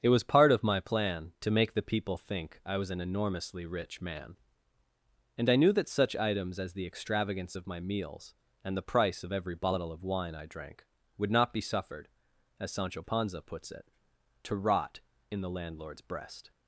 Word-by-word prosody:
It 120 - +6
was 120 -4 +7
part 145 +5 +9
of - - +5
my 105 -3 +3
plan 90 -6 -2
to 105 - 0
make 110 +1 +4
the - - +1
people 105 -4 -2
think 85 -6 -7
I 95 +1 -2
was 95 -1 -3
an 90 -1 -4
enormously 90 -1 -3
rich 85 0 -8
man; 85 -4 -8 1.0
and 120 - 0
I 125 - +8
knew 160 +9 +8
that 205 -4 +2
such 135 -2 +3
items 100 -4 -1
as 95 -2 -5
the 95 -2 -5
extravagance 100 -2 -3
of 95 -1 -10
my 90 -2 -7
meals, 100 +1 -6 0.3
and 95 0 -3
the 95 - -7
price - - +3
of 95 - -7
every 90 -3 -3
bottle 90 -1 -1
of 80 +3 -12
wine 90 -3 -3
I 75 -1 -11
drank, 80 -3 -13 0.3
would 105 0 -1
not 120 +1 +5
be 110 - -3
suffered, - - -4 0.5
as - - -5
Sancho - - -4
Panza 105 -7 -2
puts - - -11
it, - - -17 0.5
to - - -3
rot 105 +1 +1 0.3
in 100 -2 -4
the 90 - -5
landlord's 85 -3 -8
breast. - - -10
95 Hz, 195 wpm, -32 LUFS, 90-105 Hz, 1.0 s, part